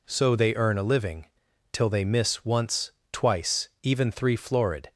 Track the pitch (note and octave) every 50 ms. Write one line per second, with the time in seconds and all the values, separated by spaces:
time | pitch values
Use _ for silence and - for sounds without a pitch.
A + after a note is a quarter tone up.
0 | _ - - - C#3 C3 A#2+ A2 A#2 A2 A2 A#2 A2+ A2 G#2 G2 G2 A2 C3+ C3+
1 | G#2 F#2 D#2+ D#2+ D#2+ _ _ _ _ _ _ _ _ _ - - A#2+ G#2+ G#2 G2+
2 | F#2+ G2 A2+ A#2+ A2 - - - _ A2 A#2 A#2 A#2 A2+ - - - - _ _
3 | _ _ - - - A#2+ G#2 F2 E2+ - - - - - _ _ - C3 C3+ B2
4 | C3 A#2 - - B2+ B2+ A#2+ A2 - - C3+ B2 A2+ F#2+ D#2+ C#2+ - - _